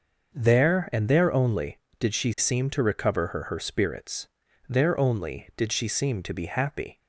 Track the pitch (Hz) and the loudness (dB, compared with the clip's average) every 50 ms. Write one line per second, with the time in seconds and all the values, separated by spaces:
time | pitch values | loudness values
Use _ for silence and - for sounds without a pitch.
0 | _ _ _ _ _ _ _ 147 113 117 117 123 139 165 180 190 170 - - 110 | _ _ _ _ _ _ _ 2 4 6 6 6 6 4 2 0 0 -2 -2 -2
1 | 107 107 139 165 180 170 - 135 127 123 107 85 73 71 - _ _ _ _ _ | 2 4 4 4 4 4 2 2 2 2 2 0 -2 -4 -8 _ _ _ _ _
2 | - 110 101 - - 120 104 - - - 127 123 127 139 - - 120 107 98 - | -2 -2 -2 0 -2 -2 -2 -2 -2 0 0 0 -2 -2 -2 0 0 0 0 2
3 | - 110 98 90 82 - - 78 - - 85 80 - - - - 101 82 - - | 0 0 0 0 -2 -2 -4 -6 -6 -6 -8 -8 -8 -4 -2 0 0 0 -2 -8
4 | - - - - - _ _ _ _ _ _ _ _ - 120 127 147 170 170 - | -12 -12 -12 -12 -12 _ _ _ _ _ _ _ _ -2 0 2 2 2 2 2
5 | 139 131 117 104 85 78 65 69 - - _ - 117 110 - - 120 107 - - | 2 2 2 0 -2 -6 -8 -10 -14 -16 _ -4 -4 -2 -2 -4 -4 -4 -4 -2
6 | 139 143 123 98 87 - 92 92 85 - - 127 135 143 _ - - - - _ | -2 -2 -2 -4 -4 -6 -6 -6 -6 -4 -4 -4 -4 -4 _ -8 -10 -10 -12 _
7 | _ | _